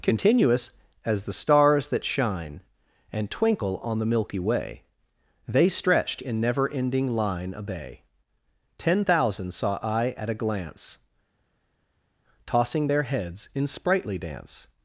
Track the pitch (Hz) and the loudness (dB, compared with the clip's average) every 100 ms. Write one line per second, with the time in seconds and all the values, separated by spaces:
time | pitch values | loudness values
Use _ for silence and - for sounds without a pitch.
0 | - 113 196 247 139 123 - - _ _ | 2 4 4 6 4 4 0 -12 _ _
1 | 117 104 101 - - 147 147 147 - 120 | -2 -2 -2 -4 4 6 6 4 2 -2
2 | - - 117 92 80 73 - _ _ _ | -2 0 0 0 -6 -10 -16 _ _ _
3 | _ 107 110 - 226 220 98 95 117 110 | _ -4 -4 0 2 2 0 -2 -2 -2
4 | 113 117 104 98 92 117 52 58 _ _ | 2 0 0 -2 0 -2 -2 -10 _ _
5 | _ _ _ _ - 123 180 - 185 156 | _ _ _ _ -2 2 4 2 2 2
6 | - - 127 110 117 123 135 135 127 131 | 0 -6 -4 0 0 0 0 0 0 0
7 | 135 113 107 90 92 92 104 90 67 - | 0 0 0 -2 -4 -6 -8 -8 -10 -14
8 | _ _ _ _ _ _ _ - - 196 | _ _ _ _ _ _ _ -4 0 2
9 | 196 170 120 98 92 - 107 98 110 113 | 4 2 2 0 -6 -2 -2 -2 -2 0
10 | 120 - 107 110 110 104 82 - - - | -2 -2 -6 -2 -2 -2 -6 -12 -16 -16
11 | _ _ _ _ _ _ _ _ _ _ | _ _ _ _ _ _ _ _ _ _
12 | _ _ _ _ - 120 120 156 147 147 | _ _ _ _ 0 0 2 0 2 0
13 | 127 127 87 90 - 139 143 - 170 185 | 0 -2 -4 -8 -8 -4 -4 -2 0 0
14 | - 95 82 69 - - - _ | 0 -4 -6 -8 -12 -16 -16 _